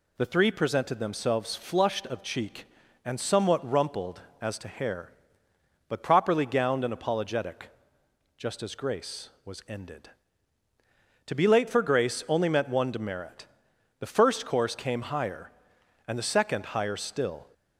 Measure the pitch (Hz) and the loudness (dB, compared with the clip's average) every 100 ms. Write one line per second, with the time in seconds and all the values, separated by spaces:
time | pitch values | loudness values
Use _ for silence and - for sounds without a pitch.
0 | _ - 123 175 208 214 147 143 123 120 | _ -6 0 4 2 2 0 0 -2 -4
1 | 107 101 127 113 101 - - 175 196 - | -4 -2 0 0 -2 -12 -2 2 2 0
2 | - - - 131 104 - - _ _ _ | -8 -10 -6 -4 -6 -10 -20 _ _ _
3 | 123 127 - 202 190 165 123 143 143 104 | -8 -6 2 4 4 2 4 2 2 -2
4 | 90 90 - _ 110 - - - 127 90 | -6 -8 -20 _ -6 -6 -12 -6 -4 -4
5 | - _ _ _ _ _ _ _ _ 113 | -10 _ _ _ _ _ _ _ _ -10
6 | - 170 185 160 135 131 127 131 123 110 | 4 4 4 0 2 2 2 0 -2 -4
7 | - 110 104 113 92 - - _ _ _ | -2 -2 0 -2 -4 -12 -20 _ _ _
8 | _ _ _ _ 117 - 107 - 135 95 | _ _ _ _ -8 -6 -10 -6 -6 -6
9 | - - - _ - 95 - 104 90 76 | -8 -14 -16 _ -16 -16 -12 -12 -12 -16
10 | - _ _ _ _ _ _ _ _ _ | -20 _ _ _ _ _ _ _ _ _
11 | _ _ - 139 196 226 240 - - 131 | _ _ -6 2 6 6 6 0 4 4
12 | 120 - - 156 175 151 139 127 127 113 | 4 -2 0 2 4 2 2 0 0 -2
13 | 104 92 82 - - _ _ _ _ _ | -6 -6 -10 -16 -20 _ _ _ _ _
14 | - - 247 - - 127 117 - 135 120 | -2 4 4 4 -2 0 0 -2 -4 -4
15 | 117 147 113 85 - _ _ _ _ _ | -4 -4 -4 -6 -16 _ _ _ _ _
16 | - 117 113 208 214 113 - 113 104 98 | -8 -6 0 0 2 -2 -2 -2 -2 -4
17 | - - 117 78 - _ _ | -6 -4 -4 -4 -16 _ _